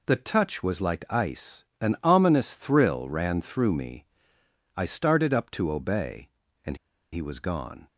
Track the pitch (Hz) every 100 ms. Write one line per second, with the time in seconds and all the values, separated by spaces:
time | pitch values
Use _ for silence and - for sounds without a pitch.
0 | - 131 - 220 202 - 92 87 90 85
1 | - 113 92 65 - - _ _ 110 107
2 | 160 185 185 147 - - - 147 110 64
3 | 65 78 87 87 - - 117 76 64 62
4 | _ _ _ _ _ _ _ - 90 -
5 | 160 160 151 127 - - 82 76 69 104
6 | 67 53 - _ _ _ - 71 _ _
7 | _ 85 73 69 92 85 60 - -